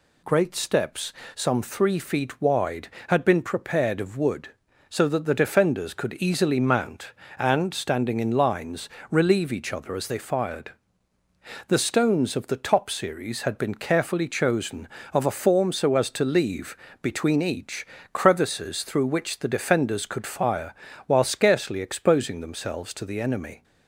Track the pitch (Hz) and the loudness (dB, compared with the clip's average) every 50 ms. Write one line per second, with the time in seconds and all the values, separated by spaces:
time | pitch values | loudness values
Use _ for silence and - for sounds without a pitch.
0 | _ _ _ _ _ - 151 156 185 180 - - - - - 143 92 - _ - | _ _ _ _ _ 0 2 2 2 0 -4 -10 -4 0 0 0 0 0 _ -10
1 | - - - - - - - - - 151 127 120 110 - - - 196 196 196 170 | -12 -12 -12 -16 -18 -16 -10 -4 -2 0 0 0 -2 -4 -2 0 0 0 0 -2
2 | - - - 147 139 131 - _ 143 143 143 120 95 85 85 85 - - - - | -4 -4 -4 -4 -4 -6 -8 _ 0 2 2 2 0 -2 -4 -8 -12 -14 -20 -20
3 | - - 180 165 135 196 180 170 151 - - - - - - 165 131 113 104 95 | -2 0 0 2 4 4 4 4 2 -2 -6 -6 -4 -2 -2 0 0 0 -2 -4
4 | 101 92 107 135 151 139 92 71 - - _ _ _ _ _ _ _ _ - - | -6 -8 -4 -2 0 0 0 -2 -10 -18 _ _ _ _ _ _ _ _ 2 2
5 | 170 147 147 160 156 160 139 - 151 - - 202 196 170 127 98 87 78 - - | 2 4 2 0 0 0 2 2 2 4 6 4 4 4 2 0 -4 -8 -6 -6
6 | - 113 - - 185 180 180 - 185 156 143 127 127 131 127 113 78 - 82 - | -6 -6 -4 -4 -2 -2 0 2 2 2 4 2 4 4 4 2 2 -4 -12 -16
7 | - - - _ - - - - 127 127 131 151 175 190 - - - - 135 123 | -18 -20 -20 _ -20 -20 -8 -2 2 2 2 2 2 -2 -4 -6 -2 -2 0 0
8 | 123 120 113 113 113 113 117 131 143 127 101 87 82 82 87 87 - - - - | 0 0 0 -2 0 0 2 2 2 2 2 -2 -6 -10 -10 -12 -12 -14 -16 -20
9 | - - - 156 170 180 196 196 175 135 120 95 - - - - - - 92 95 | -10 0 2 2 4 4 4 2 2 -2 -4 -6 -6 -6 -8 -8 -8 -8 -8 -8
10 | - - 120 107 - - 143 131 120 92 80 80 78 - - _ _ _ _ _ | -6 -6 -8 -8 -4 -4 -2 -2 -2 -4 -6 -10 -12 -16 -20 _ _ _ _ _
11 | _ _ _ _ _ _ _ _ _ - - - - - 180 156 - - - 226 | _ _ _ _ _ _ _ _ _ -18 -18 -18 -2 0 0 0 0 2 2 4
12 | 240 233 202 156 127 110 - 131 - - 131 127 - - - 190 - - - - | 4 4 4 2 2 0 -2 -6 -4 -4 -6 -6 2 2 2 2 2 -2 -8 -6
13 | - 85 78 85 90 110 117 - - - 113 _ - 107 101 - - - 170 170 | -6 -8 -8 -8 -8 -8 -8 -4 -4 -4 -2 _ -4 -4 -4 -8 0 2 2 2
14 | 151 - 185 170 170 147 - - 151 131 117 113 98 - - - - - - - | 4 0 -2 -4 -4 -4 -2 0 0 2 2 0 -2 -6 -10 -12 -14 -14 -18 -20
15 | - - - 143 131 139 - - - 196 180 185 190 185 175 - - 147 131 135 | -18 -2 -2 0 0 0 -4 2 2 4 4 4 2 0 0 0 0 2 2 2
16 | 120 - _ - 143 131 147 180 156 104 90 80 - - - _ - - - _ | 0 0 _ -2 -2 2 2 2 0 0 -4 -6 -10 -12 -14 _ -20 -20 -20 _
17 | - 113 113 - - 151 156 147 165 185 135 85 - - - - - - - - | -6 -4 -4 0 0 2 2 2 2 0 -4 -4 -8 -10 -12 -12 -12 -14 -20 -20
18 | - _ _ - - 185 180 175 156 - - - 101 98 - - - - - 151 | -20 _ _ 6 6 6 6 6 2 0 0 -6 -8 -6 -6 -8 -8 -2 0 0
19 | 135 131 143 165 160 - - _ - 123 120 113 - - 180 165 143 110 110 101 | 2 2 0 -2 -2 -4 -8 _ -2 -2 -2 -2 2 4 4 4 4 2 0 -4
20 | - - - 127 - - - - 139 123 104 82 82 82 - - - - - - | -4 -6 -6 -8 -8 -8 -4 -2 0 0 0 -2 -6 -10 -14 -18 -20 -20 -20 -20
21 | - - 139 131 127 - - _ - 208 185 - - - 98 95 95 - - - | -2 2 4 4 4 2 2 _ 4 4 4 4 0 -6 -6 -6 -6 -6 -8 0
22 | _ 180 165 143 - - 95 85 82 82 82 - - 104 82 85 90 - - - | _ 4 4 4 2 -2 -8 -8 -10 -10 -10 -8 -8 -6 -6 -6 -8 -10 -10 -10
23 | 104 95 101 104 113 131 127 101 78 76 76 - _ _ _ _ _ | -8 -8 -6 -4 -2 -2 -2 -4 -6 -10 -14 -18 _ _ _ _ _